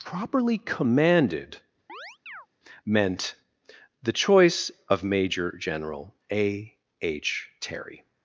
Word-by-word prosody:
"Properly 240 -4 -1
commanded" 165 - +2 1.3
meant 105 -4 0 0.7
the 115 - -2
choice 185 -3 +5 0.2
of 100 0 +1
Major 95 -3 0
General 75 -2 -7 0.2
A 105 +1 -2 0.3
H 75 - -3
Terry. - - -10
105 Hz, 80 wpm, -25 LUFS, -, 1.3 s, choice